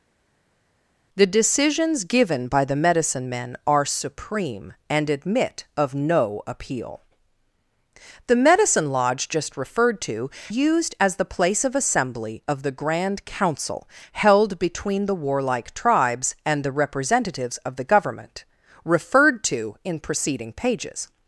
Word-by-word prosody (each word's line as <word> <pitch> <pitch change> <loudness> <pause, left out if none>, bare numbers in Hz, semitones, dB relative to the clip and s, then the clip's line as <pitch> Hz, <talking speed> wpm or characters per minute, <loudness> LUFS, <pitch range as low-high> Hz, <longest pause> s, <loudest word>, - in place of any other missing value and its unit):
The 200 +1 +7
decisions 285 - +2
given 165 - +1
by 140 +1 +2
the 140 0 -3
medicine 155 -5 +2
men 125 0 -8
are 145 -1 +4
supreme, 170 - -5
and 150 +1 0
admit 180 - -2
of 145 -2 -1
no 140 -7 0
appeal. - - -10 1.3
The 240 - +5
medicine 315 - +5
lodge 125 0 0
just 155 -3 -4
referred 230 - 0
to 120 +5 -5 0.2
used 315 +9 0
as 195 -1 +3
the 190 - -1
place 190 +6 +1
of 265 0 -2
assembly 120 - -1
of 145 -2 -3
the 140 0 -3
grand 165 +8 -3
council - - -3 0.2
held 205 -2 +4
between 200 +3 -3
the 200 - 0
warlike 135 - -3
tribes 130 - +2
and 150 -2 0
the 140 - -3
representatives 140 - -1
of 130 0 -10
the 130 - -5
Government, 130 - 0 0.4
referred 230 - +4
to 110 -2 -2
in 175 -4 -6
preceding 140 -7 -4
pages. 250 - -4
155 Hz, 130 wpm, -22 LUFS, 135-210 Hz, 1.3 s, The